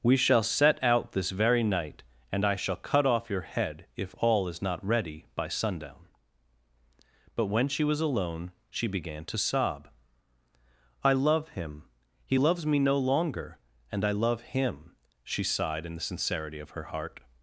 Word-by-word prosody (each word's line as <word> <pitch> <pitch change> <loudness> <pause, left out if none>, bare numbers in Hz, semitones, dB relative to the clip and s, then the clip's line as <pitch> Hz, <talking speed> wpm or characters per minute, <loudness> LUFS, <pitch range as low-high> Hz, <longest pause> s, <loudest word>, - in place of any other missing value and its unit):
"We 125 +3 +6
shall 120 -3 +5
set 145 +6 +4
out 120 -1 +3
this 95 -2 -1
very 115 +5 +3
night. 90 -8 -2 0.3
And 100 +1 +2
I 100 -1 +3
shall 95 -1 -2
cut 145 0 +2
off 115 -3 +2
your 100 -3 -1
head 80 - -4
if 95 -1 -6
all 110 -5 +3
is 85 -1 -7
not 95 -3 -3
ready 95 -8 -1
by - - -3
sundown." - - -4 1.3
But 115 -3 +1
when 110 +6 +2
she 140 +2 0
was 150 0 +1
alone 90 - -2 0.2
she 115 - -2
began 80 -6 -5
to - - -5
sob. - - 0 1.1
"I 135 - +6
love 150 +4 +3
him! 75 - -8 0.4
He 135 - +2
loves 155 +4 +3
me 150 -1 +3
no 140 0 +4
longer, 140 +2 -1 0.3
and 100 0 -1
I 105 - +3
love 115 +3 0
him," 120 - -3 0.3
she - - -2
sighed 80 +1 -1
in 85 - -8
the 80 - -4
sincerity 75 -1 -3
of 75 - -12
her - - -9
heart. - - -6
110 Hz, 170 wpm, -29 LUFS, 90-135 Hz, 1.3 s, We